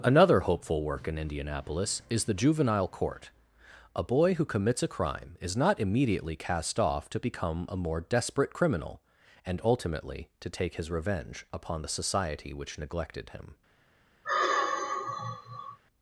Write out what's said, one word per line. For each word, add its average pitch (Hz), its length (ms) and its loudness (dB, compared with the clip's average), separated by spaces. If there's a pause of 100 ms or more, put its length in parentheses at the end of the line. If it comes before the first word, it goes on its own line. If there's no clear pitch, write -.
Another 147 360 8
hopeful 85 420 2
work 73 260 -4
in 80 120 -2
Indianapolis 76 880 -4
is 117 160 0
the 113 80 0
juvenile 110 540 4
court. - 420 -4 (680)
A 92 60 -2
boy 151 320 4
who 156 120 2
commits 110 360 2
a 165 60 0
crime 78 520 -4
is 92 160 -4
not 165 240 4
immediately 98 560 2
cast - 440 -2
off 76 320 2
to - 80 -4
become 87 500 -2
a 95 80 -4
more 85 240 0
desperate 120 500 0
criminal 95 520 -2 (420)
and 90 180 -2
ultimately 82 760 0
to - 100 -8
take 87 240 -2
his 80 160 -6
revenge 82 640 -4
upon 80 300 -6
the 73 80 -8
society 82 640 -2
which 71 260 -10
neglected - 520 -6
him. - 260 -16 (2500)